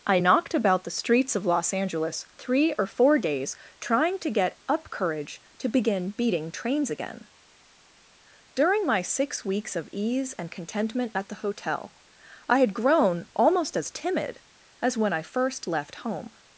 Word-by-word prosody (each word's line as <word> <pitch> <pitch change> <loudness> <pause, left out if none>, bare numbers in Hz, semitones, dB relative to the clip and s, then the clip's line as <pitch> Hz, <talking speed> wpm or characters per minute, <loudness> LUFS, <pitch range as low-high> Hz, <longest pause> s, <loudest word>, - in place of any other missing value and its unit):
I 195 -2 +5
knocked 185 - +4
about 190 -9 +3
the 170 - -7
streets 240 +8 +2
of 205 0 -2
Los 175 +1 +2
Angeles 165 -4 -2
three 285 +5 +2
or 195 - +2
four 275 +8 +5
days 140 - -2 0.2
trying 320 +11 +2
to 320 - -3
get 195 -5 0
up 310 +3 -1
courage 155 -6 -4 0.2
to 255 - -2
begin 210 -6 +1
beating 195 -8 -1
trains 270 - -1
again. - - -8 1.3
During 370 +9 +3
my 185 - +3
six 275 +8 -1
weeks 200 +2 -3
of 170 - -5
ease 250 +6 -2
and 175 -1 -9
contentment 220 +6 -4
at 195 +1 -3
the 210 - -9
hotel 205 -1 -5 0.5
I 245 +2 +6
had 250 -7 +5
grown 230 - +3
almost 335 0 +3
as - - -2
timid 360 +2 -3 0.4
as 250 0 +1
when 215 -4 +2
I 160 - 0
first 260 +8 -2
left 155 -4 -3
home. - - -7
215 Hz, 165 wpm, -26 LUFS, 180-265 Hz, 1.3 s, I